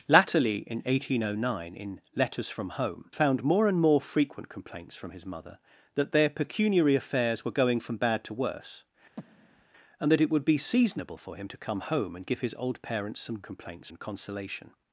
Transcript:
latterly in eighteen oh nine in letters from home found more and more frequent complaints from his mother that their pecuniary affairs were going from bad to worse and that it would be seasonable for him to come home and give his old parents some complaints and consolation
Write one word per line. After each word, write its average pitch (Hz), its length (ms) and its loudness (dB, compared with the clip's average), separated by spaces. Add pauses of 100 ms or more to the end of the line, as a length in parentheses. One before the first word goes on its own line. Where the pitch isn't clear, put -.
latterly 139 600 6
in 117 200 -4
eighteen 131 340 0
oh 104 140 0
nine 104 400 -4
in 101 260 -10 (140)
letters 123 340 -2
from 98 200 -6
home 104 420 -6
found 135 340 2
more 196 240 4
and 180 120 2
more 151 200 6
frequent - 480 -2
complaints - 480 -14
from 85 160 -12
his 90 140 -14
mother 85 320 -12 (360)
that 143 160 -2
their 151 180 4
pecuniary 160 680 2
affairs 120 480 0
were 113 80 -4
going 123 260 2
from 117 180 -6
bad 113 280 0
to 110 100 -10
worse 104 500 -8 (1120)
and 151 140 4
that 151 80 6
it 151 100 4
would 151 140 2
be 151 140 4
seasonable 196 580 0
for 85 200 -12
him 101 120 -10
to - 80 -14
come 104 240 -4
home 104 340 -2
and 90 120 -12
give 127 140 -2
his 117 180 -4
old 127 240 -4
parents 107 380 -6
some 110 220 -8
complaints - 480 -14
and 85 120 -18
consolation 101 720 -10 (220)